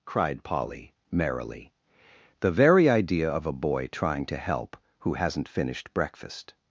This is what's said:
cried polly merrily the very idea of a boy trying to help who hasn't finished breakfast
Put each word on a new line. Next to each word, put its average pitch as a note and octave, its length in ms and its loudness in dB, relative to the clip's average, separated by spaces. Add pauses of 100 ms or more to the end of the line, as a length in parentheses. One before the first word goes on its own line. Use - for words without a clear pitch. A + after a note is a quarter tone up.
cried D#2 380 -2
polly - 500 -6 (180)
merrily B1 600 -4 (680)
the F#2+ 120 2
very D3+ 380 6
idea F2 400 2
of D#2 160 -2
a D#2+ 60 -2
boy C2+ 360 -2
trying C#2+ 380 -2
to D2 120 -6
help C2+ 400 -6 (220)
who E2+ 140 -2
hasn't D#2 360 -4
finished C2 440 -6
breakfast - 600 -6 (160)